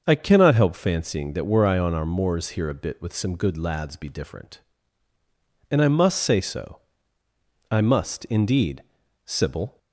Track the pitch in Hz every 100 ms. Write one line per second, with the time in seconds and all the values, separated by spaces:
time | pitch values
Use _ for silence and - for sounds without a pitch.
0 | - 151 - 196 214 117 95 - 101 82
1 | - 80 71 76 80 110 101 92 87 82
2 | 80 87 92 85 - - 80 71 80 -
3 | 90 - 92 85 101 80 82 78 76 73
4 | 73 73 71 50 - - _ _ _ _
5 | _ _ _ _ _ _ _ 147 147 151
6 | 185 - - 104 - 62 50 - _ _
7 | _ _ _ _ _ _ _ 110 110 117
8 | 82 - - 110 104 135 87 65 _ _
9 | _ _ - - - 80 107 _ _